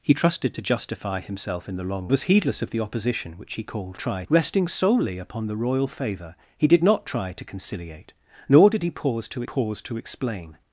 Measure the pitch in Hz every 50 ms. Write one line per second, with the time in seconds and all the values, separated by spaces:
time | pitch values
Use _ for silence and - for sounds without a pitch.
0 | _ - 143 - - 170 - - - 123 - - 101 - 120 110 - - 110 -
1 | - 101 95 92 - - 101 92 - 107 92 90 - - 95 92 92 92 98 95
2 | 92 90 135 135 - - 190 208 - 139 107 - 123 - - 113 110 101 - 113
3 | 104 123 117 - - 82 82 87 117 - - - 107 - - 110 92 92 92 -
4 | - 127 104 92 90 - 151 165 156 - - 202 180 170 - - 196 190 240 247
5 | 170 104 92 90 90 _ - 117 110 107 107 107 117 123 131 135 135 131 - -
6 | 139 113 98 85 87 80 82 _ _ _ _ _ 151 143 170 165 165 196 214 -
7 | - - - 123 95 90 90 - - - - 95 - - - 87 85 82 78 80
8 | - - _ _ _ _ - - - - 131 151 190 208 175 196 165 175 143 -
9 | - 139 117 117 110 - - 131 120 - - 135 117 107 107 - - - 117 110
10 | - - - _ 123 120 110 92 82 78 76 _ _ _